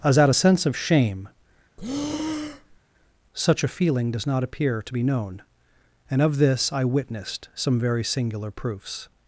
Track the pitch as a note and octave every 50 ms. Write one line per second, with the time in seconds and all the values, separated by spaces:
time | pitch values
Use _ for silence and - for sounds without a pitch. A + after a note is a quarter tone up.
0 | - D3 C3 D3 D3 C#3 B2+ - - F#3 F#3+ F3+ - D3+ B2+ - - - F3 D3
1 | B2 G#2+ G2 F#2+ G2 - _ _ _ _ _ _ _ _ _ - - A#3+ C4+ C#4+
2 | D4 D4 D4+ D4+ D#4 D#4 D#4 D4+ D4+ D4+ - - _ _ - _ _ _ _ _
3 | _ _ _ _ _ _ _ - - - D#3 - - C3 - - F3+ E3 C#3 B2
4 | A#2+ A#2+ A#2 A2+ - C#3+ C3+ C3 B2+ B2+ - - D3+ C3+ A#2 A2 - - B2+ A#2+
5 | A#2+ C3+ C#3 B2 G#2 F#2+ F2+ F#2 - _ _ _ _ _ _ _ _ _ _ _
6 | _ - C3 C3 D3 D#3 D3 C#3 D3 C3+ C3 A#2+ - - C#3+ C#3 C3 B2 B2+ C#3+
7 | B2+ - A#2+ G#2+ F#2 - - - - - _ - - C#3+ B2+ A#2 A#2+ A#2+ A#2+ A#2
8 | A2 - - C3+ A#2+ A#2 G#2+ G#2+ G#2 G#2+ - - - B2 G#2+ F#2+ - - - -
9 | - _ _ _ _